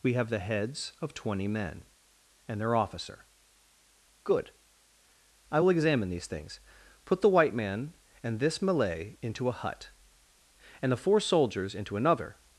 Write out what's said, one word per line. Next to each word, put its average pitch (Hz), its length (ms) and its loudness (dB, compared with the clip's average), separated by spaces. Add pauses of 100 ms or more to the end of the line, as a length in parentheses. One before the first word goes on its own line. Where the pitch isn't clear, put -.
We 127 100 2
have 120 160 0
the 110 100 0
heads 107 600 -4
of 160 120 -8
twenty 98 340 -2
men, 104 380 -6 (640)
and 107 120 -6
their 113 160 0
officer." 98 520 -4 (960)
"Good! - 260 2 (1000)
I 151 80 2
will 175 140 6
examine 151 380 4
these 87 200 -6
things. 76 320 -10 (440)
Put 180 160 0
the 214 80 6
white 165 260 6
man 113 420 -4 (260)
and 113 160 -4
this 151 220 -2
Malay 107 600 -2
into 123 240 -4
a 123 120 -2
hut, - 320 -8 (920)
and 131 80 0
the 123 140 -2
four 202 160 4
soldiers 110 560 2
into 101 200 -6
another. 120 440 0 (180)